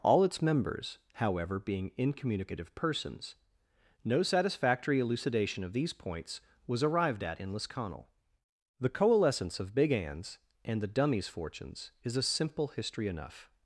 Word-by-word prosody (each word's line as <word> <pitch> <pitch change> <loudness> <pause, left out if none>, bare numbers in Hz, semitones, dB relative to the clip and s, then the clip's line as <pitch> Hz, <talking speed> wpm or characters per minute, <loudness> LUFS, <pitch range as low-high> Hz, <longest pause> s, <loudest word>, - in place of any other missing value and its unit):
All 185 - +8
its 185 -2 +1
members, 155 -7 +1 0.2
however, 95 -3 -1
being 95 -2 -4
incommunicative 120 - -2
persons, - - -3 0.7
no 120 +10 +3
satisfactory 150 -8 +3
elucidation 115 -5 0
of 90 0 -8
these 160 +6 0
points 85 -3 -8 0.2
was 120 +1 -1
arrived 150 -8 +3
at - - -5
in 95 0 -7
Lisconnel. 105 - -6 0.7
The 130 - +2
coalescence 190 - +4
of 100 0 -7
Big 145 +2 +5
Anne's 85 - -3 0.3
and 110 -2 -2
the 105 - -2
Dummy's 135 -2 +2
fortunes - - -10
is 120 +1 -3
a 135 - +2
simple 155 +3 +1
history 110 -4 -4
enough. 85 -6 -9
120 Hz, 140 wpm, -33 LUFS, 100-145 Hz, 0.7 s, All